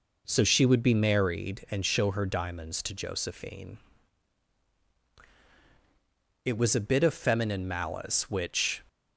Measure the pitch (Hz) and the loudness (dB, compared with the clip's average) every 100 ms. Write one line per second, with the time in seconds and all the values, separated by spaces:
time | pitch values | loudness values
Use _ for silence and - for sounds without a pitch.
0 | _ _ - - 104 - 131 123 123 110 | _ _ -2 2 4 4 6 6 6 4
1 | 107 104 95 87 95 98 - 104 95 - | 4 4 2 -2 -6 -8 -6 -4 -2 0
2 | 101 98 98 92 90 87 80 82 - 98 | 0 0 -2 -2 -4 -8 -8 -8 -8 -8
3 | 90 87 - - - 95 95 104 _ _ | -8 -6 -8 -8 -12 -12 -14 -16 _ _
4 | _ _ _ _ _ _ _ _ _ _ | _ _ _ _ _ _ _ _ _ _
5 | _ - - _ _ _ _ _ _ _ | _ -20 -20 _ _ _ _ _ _ _
6 | _ _ _ _ - 110 117 120 101 135 | _ _ _ _ -4 0 2 2 2 2
7 | 160 - 135 117 113 98 92 87 82 92 | 2 2 0 2 0 -2 -2 -4 -4 -6
8 | - - - 98 87 - - - - _ | -4 -6 -2 -2 -2 -2 -4 -4 -14 _
9 | _ | _